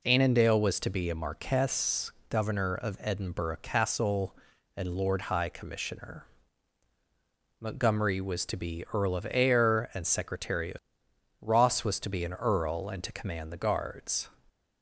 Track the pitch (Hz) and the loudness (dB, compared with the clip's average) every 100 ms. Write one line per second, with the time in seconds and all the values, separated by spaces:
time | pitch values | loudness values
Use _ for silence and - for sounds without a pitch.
0 | 120 127 135 120 117 107 104 - - 95 | 4 6 6 6 6 6 4 2 -2 0
1 | 87 82 76 82 - 131 131 - - - | -2 -2 -4 -6 0 0 2 -2 -2 -4
2 | - _ _ 113 104 101 95 92 113 95 | -6 _ _ -2 0 0 -2 -2 -4 -4
3 | 110 101 92 87 82 80 - 117 110 - | -4 -2 -2 -2 -4 -4 -2 0 0 0
4 | 107 101 95 - - _ _ - 92 90 | 0 0 -2 -6 -20 _ _ -6 -4 0
5 | 95 95 - 87 85 - 85 85 - - | 0 0 -2 -2 -2 -6 -10 -8 -8 -8
6 | - 160 - _ _ _ _ _ _ _ | -12 -14 -18 _ _ _ _ _ _ _
7 | _ _ _ _ _ _ 113 120 117 107 | _ _ _ _ _ _ -10 2 2 4
8 | 107 95 95 87 - 92 87 82 - 107 | 2 0 -2 -4 -4 -4 -4 -6 -4 0
9 | 98 90 110 127 131 123 113 110 - 95 | 0 0 -2 0 4 4 4 2 -2 -6
10 | 82 - - 90 - 87 82 - _ _ | -2 -2 -2 -8 -4 -4 -4 -8 _ _
11 | _ _ _ _ 107 113 123 - 107 - | _ _ _ _ 2 6 6 4 -2 -2
12 | 101 95 85 90 117 95 80 85 98 98 | -4 -2 -4 -2 2 2 2 -2 -4 -8
13 | - - 101 82 80 85 107 85 - - | -8 -8 -6 -6 -8 -4 0 0 -2 -10
14 | - - - _ _ _ _ _ | -6 -6 -6 _ _ _ _ _